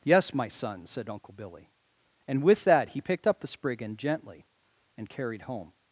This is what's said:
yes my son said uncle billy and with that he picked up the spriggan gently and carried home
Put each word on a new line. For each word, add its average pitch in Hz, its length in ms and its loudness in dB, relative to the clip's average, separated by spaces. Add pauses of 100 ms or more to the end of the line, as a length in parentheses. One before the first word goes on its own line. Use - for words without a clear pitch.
yes 175 300 6
my 127 140 -2
son 98 400 -8
said 113 220 -8
uncle 104 240 -12
billy 95 380 -16 (540)
and 135 160 0
with 196 220 6
that 147 260 6
he 143 120 -6
picked - 260 -4
up 208 140 2
the - 80 -10
spriggan 117 480 -6
gently 127 500 -6 (500)
and 107 140 -12
carried 113 320 -8
home 98 320 -10 (180)